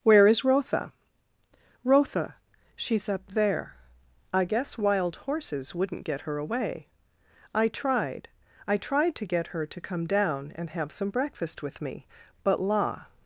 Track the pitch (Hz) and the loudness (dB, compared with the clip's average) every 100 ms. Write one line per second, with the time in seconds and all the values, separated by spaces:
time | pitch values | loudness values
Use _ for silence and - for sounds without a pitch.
0 | 226 214 202 226 262 269 269 - - _ | 8 10 8 6 2 2 0 -4 -4 _
1 | _ _ _ _ _ _ _ _ 247 277 | _ _ _ _ _ _ _ _ 4 4
2 | 277 180 - - _ _ _ - - 220 | 4 -2 -6 -12 _ _ _ -10 -2 -2
3 | - 190 - 208 208 170 - - - - | 0 -6 -4 0 2 0 -4 -16 -20 -20
4 | _ _ _ 190 180 214 277 - 202 196 | _ _ _ -2 0 -2 -4 -2 0 2
5 | 180 - - 311 - 143 135 170 185 - | 0 -4 -4 -4 -4 -6 -6 -4 -4 -4
6 | - 143 - 147 151 240 190 - - _ | -6 -6 -6 -6 -4 -4 -4 -6 -12 _
7 | _ _ _ _ - 214 226 - 269 254 | _ _ _ _ -6 0 0 0 -2 -2
8 | 147 - - _ _ _ - 202 - 277 | -2 -6 -14 _ _ _ -2 -2 0 0
9 | 330 - 190 175 165 170 151 - - 175 | 0 -2 -2 -2 -2 -6 -6 -8 -6 -6
10 | 165 202 190 139 143 - 165 170 147 - | 0 2 2 -2 -6 -10 -8 -6 -6 -4
11 | 202 240 277 - 160 - 143 - 143 - | -4 -2 -4 -4 -8 -6 -10 -8 -8 -8
12 | - - - _ 196 - 190 214 139 95 | -16 -20 -20 _ -2 0 0 0 -2 -4
13 | - _ | -14 _